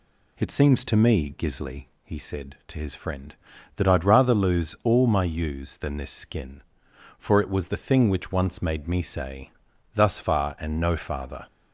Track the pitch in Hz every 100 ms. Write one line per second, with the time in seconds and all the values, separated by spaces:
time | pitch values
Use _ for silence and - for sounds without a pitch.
0 | _ _ _ _ - - 143 131 - 107
1 | 117 104 73 69 80 69 69 67 - _
2 | _ 78 - 73 69 - - 78 73 -
3 | 82 69 69 - _ - - - 95 90
4 | 92 113 127 110 95 87 82 - 117 120
5 | 123 104 90 80 80 69 69 - 76 73
6 | 69 - - 82 65 69 _ _ _ _
7 | - _ - 104 98 95 90 - - 131
8 | 113 92 - 95 92 - 87 78 76 90
9 | 82 - 67 67 67 _ _ _ _ 104
10 | 104 - - 76 73 73 78 78 85 82
11 | - 71 64 69 - _ _